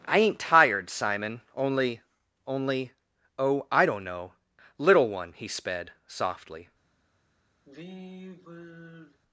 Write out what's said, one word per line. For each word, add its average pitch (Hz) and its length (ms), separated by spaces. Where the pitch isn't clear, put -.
"I 175 140
ain't 208 200
tired, 120 500
Simon; 107 520
only 131 460
only 135 440
Oh, 135 340
I 147 140
don't 107 180
know." 90 300
"Little 151 320
one," 90 240
he 113 140
sped, 87 440
softly. 85 640